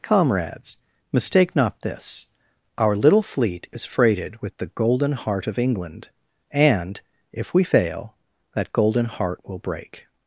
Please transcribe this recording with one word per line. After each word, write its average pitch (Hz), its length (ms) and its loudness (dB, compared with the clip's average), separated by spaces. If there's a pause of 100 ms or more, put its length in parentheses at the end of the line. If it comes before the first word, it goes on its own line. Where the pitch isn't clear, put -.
Comrades, 117 760 0 (360)
mistake 180 420 4
not 120 260 0
this, - 440 -6 (520)
our 107 180 2
little 156 260 4
fleet 104 500 -4
Is - 140 -4
freighted 101 560 0
with 101 160 -8
the 85 140 -8
golden 127 400 0
heart 104 340 -4
of 107 140 -4
England, 95 500 -4 (400)
And, 101 500 2 (320)
if - 220 -8
we 185 100 4
fail, 87 540 0 (380)
that 98 180 -2
golden 110 340 2
heart 95 380 -4
will 92 160 -10
break. - 460 -10 (200)